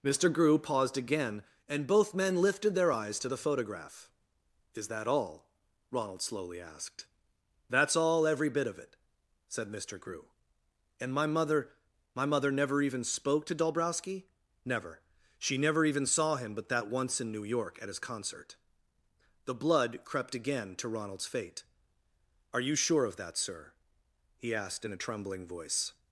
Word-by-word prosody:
Mister 140 +6 +5
Grew 155 -1 +6
paused 135 -3 +1
again, 125 -5 -1 0.2
and 145 0 -2
both 210 +2 +5
men 190 -1 +2
lifted 200 +3 +3
their 180 -2 +5
eyes 105 -2 -1
to 130 - -2
the 130 0 -2
photograph. 125 -9 -4 0.6
"Is 110 -1 -6
that 110 -1 -5
all?" - - -1 0.4
Ronald - - -4
slowly 90 -2 -5
asked. 80 -3 -11 0.6
"That's - - +5
all 160 -1 +5
every 155 -1 +2
bit 145 -2 0
of - - -9
it," - - -18 0.5
said - - -5
Mister - - -8
Grew. - - -13 0.7
"And 125 +1 -4
my 145 +3 +2
mother 155 -2 +1 0.4
my 135 +2 0
mother 140 -1 +3
never 140 +1 +2
even 130 -4 0
spoke 145 +5 +1
to 175 - -3
Dolbrowski?" 170 +4 -1 0.4
"Never. - - -4 0.4
She 135 - +1
never 155 +2 +4
even 145 -2 +2
saw 155 +3 +5
him 115 -6 -7
but 110 - -8
that 120 -4 0
once 130 +1 0
in 115 -2 -5
New 105 -1 -6
York 120 +3 -3
at - - -9
his - - -7
concert." - - -7 0.9
The 130 - -3
blood 125 -3 +2
crept - - -4
again 125 -7 -3
to 120 - -4
Ronald's 105 -4 -5
fate. - - -6 0.9
"Are 120 - +2
you 135 +4 +1
sure 155 +1 +5
of - - -7
that, - - -8
sir?" - - -3 0.6
he 115 -1 -4
asked 100 -3 -4
in 110 - -6
a 95 - -9
trembling 100 -5 -6
voice. 85 -1 -2
140 Hz, 165 wpm, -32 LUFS, 115-155 Hz, 0.9 s, Grew